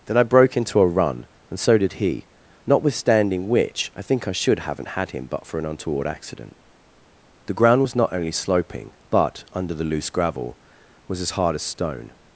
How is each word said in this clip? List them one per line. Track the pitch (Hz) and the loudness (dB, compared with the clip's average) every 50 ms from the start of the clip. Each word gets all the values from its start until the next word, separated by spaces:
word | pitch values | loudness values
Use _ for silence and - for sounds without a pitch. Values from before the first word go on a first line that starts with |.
| _ | _
Then | - 110 | 0 2
I | 120 120 | 2 4
broke | 113 123 127 131 131 - | 6 8 6 6 6 4
into | 127 117 - - 107 | -2 -4 2 4 4
a | 95 | 4
run, | 90 85 92 87 73 64 60 60 _ _ _ _ _ | 4 4 2 0 0 -2 -6 -12 _ _ _ _ _
and | - 90 | -10 -2
so | - 120 117 | 2 2 4
did | 107 98 92 - | 4 2 0 -2
he, | - 113 90 67 55 - _ _ _ _ _ - _ _ | -2 -2 -2 -2 -4 -8 _ _ _ _ _ -20 _ _
notwithstanding | - 139 - - 151 127 - - 120 113 110 104 101 95 90 92 | 2 2 2 2 0 -2 0 2 4 4 4 4 2 0 -2 -2
which, | 104 120 110 73 - - - - - _ | 0 2 2 0 0 -2 -8 -8 -8 _
I | - | -14
think | 101 - 135 123 - | -4 -2 -2 -2 -2
I | 98 | -4
should | 92 - - 131 110 85 | -4 -2 0 0 0 0
haven't | - 76 73 - 60 - | -2 -8 -8 -8 -10 -8
had | - 92 95 - | -6 -6 -6 -4
him | - 67 65 | -6 -10 -8
but | 64 67 - - | -6 -8 -8 -8
for | - - 80 | -6 -6 -6
an | 78 | -4
untoward | 78 78 76 - 82 76 69 71 | -6 -8 -6 -4 -4 -4 -2 -2
accident. | 73 78 - - - - - 57 50 - _ _ _ _ _ _ _ _ _ _ _ _ _ _ _ _ _ _ | -4 -6 -8 -12 -16 -14 -14 -16 -18 -20 _ _ _ _ _ _ _ _ _ _ _ _ _ _ _ _ _ _
The | - 95 | -8 2
ground | 98 113 117 123 131 | 4 6 6 6 6
was | 135 131 - | 2 2 2
not | 123 117 - - | 0 0 0 0
only | 92 85 82 | -2 -4 -4
sloping, | 82 - - - 92 90 87 _ - 60 53 52 - _ _ - | -4 -6 -2 2 2 2 0 _ -10 -14 -14 -14 -20 _ _ 0
but, | - 101 82 65 - - - - | 2 2 2 2 -2 -10 -20 -10
under | - 92 92 85 85 | -8 -6 -6 -4 -4
the | 76 82 | -4 -2
loose | 78 78 78 76 - | -2 -2 -4 -4 -4
gravel, | - 90 87 82 69 67 62 60 60 _ _ _ _ _ - _ _ _ _ | -2 -2 -2 -2 -2 -6 -8 -10 -12 _ _ _ _ _ -20 _ _ _ _
was | - 95 90 | -10 -8 -6
as | 90 - | -6 -6
hard | - 101 90 85 78 | -2 0 0 0 0
as | 73 | -2
stone. | - - - - 90 80 71 60 58 53 - _ _ _ _ | -6 -10 -6 -6 -6 -6 -6 -8 -12 -16 -20 _ _ _ _